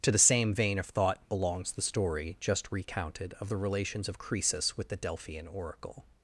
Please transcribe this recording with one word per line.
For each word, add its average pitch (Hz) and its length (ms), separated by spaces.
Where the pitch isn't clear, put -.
To - 100
the 107 60
same 113 380
vein 101 240
of 92 80
thought 95 420
belongs 92 440
the - 80
story, 82 580
just - 320
recounted, 92 680
of 98 120
the 92 80
relations 98 500
of 101 100
Croesus - 600
with 104 100
the 101 80
Delphian 80 500
oracle. 82 600